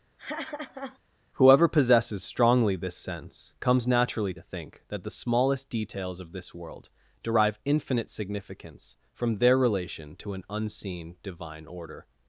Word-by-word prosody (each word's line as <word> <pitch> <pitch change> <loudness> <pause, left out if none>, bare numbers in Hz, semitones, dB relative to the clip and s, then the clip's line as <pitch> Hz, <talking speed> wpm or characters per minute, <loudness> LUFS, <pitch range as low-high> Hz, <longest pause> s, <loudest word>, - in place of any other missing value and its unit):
Whoever 135 +4 +9
possesses 120 - +3
strongly 120 -4 +3
this 90 0 -6
sense - - -10
comes 125 -1 +2
naturally 120 -6 +1
to - - -13
think - - -11
that - - -7
the - - -6
smallest 130 +3 0
details 95 -5 -5
of 85 -2 -12
this 95 -2 -10
world 85 -1 -12 0.3
derive 110 -2 +2
infinite 140 -5 0
significance 100 -1 -9 0.2
from 115 -3 -2
their 125 +3 +6
relation 90 - -1
to 100 -1 -7
an 95 - -7
unseen 95 -5 -6
divine 80 -5 -10
order. 85 -3 -12
105 Hz, 130 wpm, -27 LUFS, 90-125 Hz, 0.3 s, Whoever